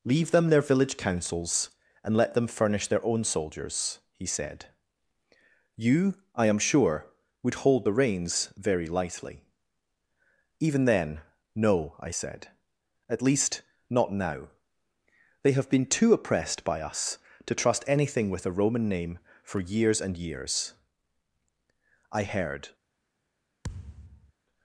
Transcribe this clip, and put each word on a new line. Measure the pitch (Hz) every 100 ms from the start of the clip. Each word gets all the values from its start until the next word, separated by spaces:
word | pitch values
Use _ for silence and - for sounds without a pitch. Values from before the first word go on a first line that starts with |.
'"Leave | 117 143 160
them | 170 170
their | 151
village | 143 131 131 -
councils, | 104 87 - 85 85 - - _ _ _
and | - 110
let | 117
them | 123 117
furnish | - 107 101 -
their | 104
own | 113 113
soldiers," | 107 - 78 - - - - - _
he | _
said. | 92 - 71 76 - _ _ _ _ _ _ _ _ _ _ -
"You, | 113 147 196 - _
I | - 110
am | 104
sure, | - 151 95 76 - _ _ _
would | 123
hold | - 139 131
the | 104
reins | 104 135 92 85 - - -
very | 104 92 80
lightly." | 87 90 - - - _ _ _ _ _ _ _ _ _ _ _ _
"Even | 156 139
then, | 127 101 78 76 - _ _
no," | 110 110 92 73 -
I | -
said. | - - - - _ _ _ _ _ -
"At | 117
least | 127 143 - - _ _ _
not | 123 113
now. | 98 90 69 71 _ _ _ _ _ _ _ _ _
They | 139
have | 135 -
been | 131
too | 127 - 226
oppressed | 202 - 95 80 -
by | - 80
us | 78 - - - _ _
to | -
trust | 113 123 110 -
anything | 143 139 127 104
with | 90
a | 95
Roman | 90 104 120 110
name | 92 85 87 _ _
for | - 104
years | 90 107 110 107
and | 95 87
years." | 85 69 69 - - _ _ _ _ _ _ _ _ _ _ _ _ _ _
'I | 107
heard | 95 101 80 71 - _ _ _ _ _ _ _ _ _ - - - - - - _ _ _ _